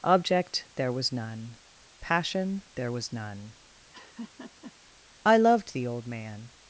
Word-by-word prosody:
Object 180 Hz, 0 st, +3 dB
there 130 Hz, -2 st, -1 dB
was 130 Hz, 0 st, 0 dB
none. 115 Hz, -1 st, -9 dB, 0.4 s
Passion 190 Hz, +3 st, -1 dB
there 125 Hz, -1 st, -4 dB
was 120 Hz, -1 st, -5 dB
none. 105 Hz, -2 st, -10 dB, 1.7 s
I 220 Hz, +1 st, +10 dB
loved 230 Hz, -1 st, +5 dB
the 130 Hz, -2 st, -4 dB
old 120 Hz, 0 st, -7 dB
man. 110 Hz, 0 st, -11 dB
125 Hz, 115 wpm, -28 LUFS, 115-180 Hz, 1.7 s, I